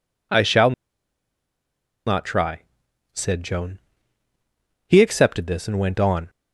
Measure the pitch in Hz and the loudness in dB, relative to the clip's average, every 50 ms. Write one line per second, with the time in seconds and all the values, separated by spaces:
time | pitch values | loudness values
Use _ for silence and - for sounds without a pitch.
0 | _ _ _ _ _ _ 147 113 107 - - 117 110 127 127 _ _ _ _ _ | _ _ _ _ _ _ 0 0 0 2 2 4 4 4 2 _ _ _ _ _
1 | _ _ _ _ _ _ _ _ _ _ _ _ _ _ _ _ _ _ _ _ | _ _ _ _ _ _ _ _ _ _ _ _ _ _ _ _ _ _ _ _
2 | _ 113 98 87 - - - 101 85 80 80 - _ _ _ _ _ _ _ _ | _ -4 -4 -4 -6 -4 -2 -2 -2 -2 -6 -12 _ _ _ _ _ _ _ _
3 | _ _ _ - - 101 95 87 85 - 104 104 90 90 95 - _ _ _ _ | _ _ _ -8 -4 -4 -4 -4 -6 -8 -8 -8 -8 -10 -12 -16 _ _ _ _
4 | _ _ _ _ _ _ _ _ _ _ _ _ _ _ _ _ _ _ - 190 | _ _ _ _ _ _ _ _ _ _ _ _ _ _ _ _ _ _ 6 6
5 | 226 - - - 139 - - - 85 87 87 85 - - 104 98 98 95 92 - | 6 4 2 0 0 0 0 -6 -6 -6 -8 -6 -6 -6 -4 -2 -2 -2 0 0
6 | 98 98 92 85 82 87 _ _ _ _ | 0 0 0 -2 -6 -10 _ _ _ _